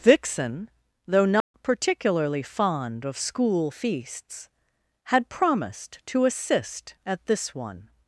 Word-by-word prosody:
Vixen, 200 - +4 0.4
though 195 +2 +5
not 210 +3 +1
particularly 195 - +1
fond 135 - -2
of 135 -1 -5
school 190 - 0
feasts, 150 - -6 0.6
had 255 -1 +3
promised 360 -4 -1
to 255 0 +2
assist 260 - -1
at 190 -1 -5
this 220 -4 0
one. 110 - -11
190 Hz, 110 wpm, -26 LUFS, -, 0.6 s, though